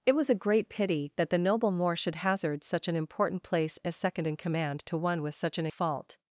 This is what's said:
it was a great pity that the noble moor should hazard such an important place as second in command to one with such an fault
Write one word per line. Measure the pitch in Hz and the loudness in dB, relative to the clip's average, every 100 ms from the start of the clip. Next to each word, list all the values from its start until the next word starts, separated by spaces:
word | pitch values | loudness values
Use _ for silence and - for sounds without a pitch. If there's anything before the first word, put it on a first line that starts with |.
it | - | 4
was | 277 277 | 4 4
a | |
great | 208 208 214 - | 2 4 2 2
pity | - 196 156 147 | -2 0 0 -2
that | - 165 | -2 0
the | 175 | 2
noble | 180 226 226 | 2 2 2
moor | 175 175 | 2 0
should | 170 - | 0 -2
hazard | 160 190 190 160 147 | -2 0 0 0 -4
such | - 170 - | -2 -2 0
an | |
important | 170 156 - 202 180 | -2 -2 -2 -2 -2
place | - 170 160 - | -2 0 0 -2
as | 170 | -6
second | - 185 - | -2 -4 -2
in | 156 | -4
command | 151 170 160 151 143 - | -2 -2 0 0 -4 -4
to | 160 | -2
one | 175 170 | 0 -2
with | 147 | -4
such | - 170 - | -4 -4 -2
an | 160 | -4
fault | - 170 139 - - _ | -2 -2 -2 -8 -20 _